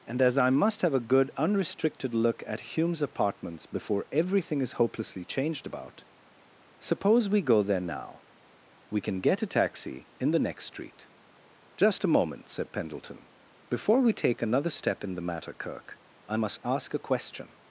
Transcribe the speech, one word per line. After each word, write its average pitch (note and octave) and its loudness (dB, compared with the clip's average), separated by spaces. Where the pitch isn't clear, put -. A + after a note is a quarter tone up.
"And B2 -2
as B2+ 4
I B2+ 4
must D#3+ 2
have D#3 2
a A#2+ 0
good C3+ 4
unrestricted D#3+ -2
look A#2 2
at - -6
Hume's E3 0
apartments G2 -2
before G2+ -2
everything E3+ 0
is B2 -2
hopelessly A2+ -2
changed D3 -4
about, - -12
suppose G#3 2
we G3+ 4
go A#2+ 6
there G2 0
now. C#2+ -8
We G#2+ -2
can F#2+ -4
get D#3+ 2
a G3+ -4
taxi D#2+ -2
in C3+ 2
the E3 2
next F#2 -2
street." - -14
"Just G3+ 4
a E3+ 4
moment," E2 2
said - -4
Pendleton. D#2 -8
"Before G#3+ 2
we A#3+ 4
take B2 0
another B2+ 0
step - -4
in F#2+ -4
the F2 -6
matter, E2+ -6
Kirk, - -12
I G#2 -4
must A2 -2
ask C3 -2
a - -6
question." - -4